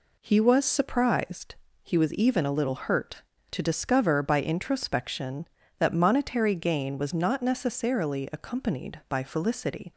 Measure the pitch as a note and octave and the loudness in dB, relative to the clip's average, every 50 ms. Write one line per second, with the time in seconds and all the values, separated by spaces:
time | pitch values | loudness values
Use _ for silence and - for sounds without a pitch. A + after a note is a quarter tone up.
0 | _ _ _ _ _ - G#3+ G#3+ G#3+ A#3+ B3 C#4 C4+ - - - C4+ - - B3 | _ _ _ _ _ 2 4 6 6 6 6 6 4 2 0 0 -2 0 0 0
1 | B3 B3 F3+ - - - F3 - - - - - - _ _ _ _ - - E3 | 2 2 2 0 0 -4 -10 -12 -12 -16 -18 -20 -20 _ _ _ _ 0 2 2
2 | D#3+ D3+ - - G#3+ B3+ A3+ F#3+ C#3+ C#3+ C#3+ D3 D3 C3+ C3 - - - G3 D3 | 2 2 2 2 2 4 4 2 0 2 0 0 0 0 -2 -4 -2 0 0 0
3 | - _ - - _ _ _ _ _ _ - - D3 E3 D#3+ - - - B3 C4+ | 0 _ -18 -20 _ _ _ _ _ _ -8 -2 -2 -2 -2 -2 0 2 2 2
4 | A#3 F3 D3 C#3+ C#3+ - D3+ D3 - D3+ D#3+ F3+ - - C4+ C4 - - - B2+ | 4 4 2 2 2 2 0 2 2 0 -2 -2 0 -4 -4 -4 -2 -2 -2 -4
5 | - - - - C#3 C3 C3+ C#3+ E3+ _ _ _ _ _ _ _ F3 - - E3+ | -2 -4 -8 -6 -6 -6 -6 -6 -10 _ _ _ _ _ _ _ 0 0 2 2
6 | F3 F#3 A3+ C#4+ C#4 - - A#3+ A3 G#3+ G3 E3 - E3+ E3 D3 C3+ C3+ C#3 C3+ | 2 4 4 2 0 -2 -2 0 2 2 0 0 0 0 0 0 -2 -4 -2 -4
7 | C#3+ C#3 F3 E3 E3+ F#3+ B3 C4+ B3 B3 B3+ - - A#3+ - - - A#3 C4 A3+ | -4 -2 0 0 0 0 0 0 0 -2 -2 0 -2 -4 -4 -2 -4 -2 0 0
8 | E3 D3 C#3+ C#3 C3+ - - - - - - C4 - A3 D3+ B2+ - - D3+ - | 0 -2 -2 -4 -4 -6 -10 -12 -10 -8 -8 -4 -2 -2 -2 -2 -6 -10 -12 -12
9 | _ _ C#3 C3 C3 - - D#3 E3+ G#3+ B3 - - D3+ - - - F#3 _ | _ _ -4 -4 -4 -2 -4 -2 0 0 -2 -2 -4 -6 -6 -6 -12 -12 _